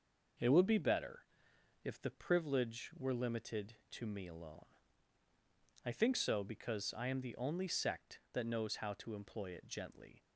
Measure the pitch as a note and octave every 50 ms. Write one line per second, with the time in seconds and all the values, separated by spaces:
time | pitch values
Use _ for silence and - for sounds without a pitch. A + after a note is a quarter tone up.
0 | _ _ _ _ _ _ _ _ B2 A#2+ C#3 E3+ F#3+ F#3+ A3 G3+ C#3+ A#2+ G#2 F2
1 | D2 B1 - - - _ _ _ _ _ _ _ _ _ _ _ _ C3 A#2+ -
2 | - C3+ - _ - - F3 F3 E3 D3+ C3+ C3 B2 A#2 A2+ A#2 - - - -
3 | C3 C3 B2+ A#2+ B2 A#2+ A#2 A2+ - - A#2 G#2+ G2+ G#2 - - _ _ - -
4 | B2 A2 G#2 G2+ F#2 F2 E2 E2 E2+ D#2 D#2 - - - - _ _ _ _ _
5 | _ _ _ _ _ _ _ _ _ _ _ _ _ _ _ - _ B2 A#2+ -
6 | G#3+ B3+ B3+ - - - A2+ G#2 G2+ G2+ A2+ - - - A2+ G#2 - - - G2+
7 | A#2+ C3 C3+ C3 B2+ B2 - - B2 C#3+ E3 F3+ F#3+ F3+ - - - - A2+ -
8 | _ _ - - _ _ - B2+ B2 A#2 A#2 A2+ A2 G#2+ - - A2 G#2 G2+ -
9 | - A#2 A2 G#2 G2+ - - A2+ G2 F#2 F2+ - - - - G#2 F#2 E2+ - -
10 | G#1+ G#1+ - - _ _ _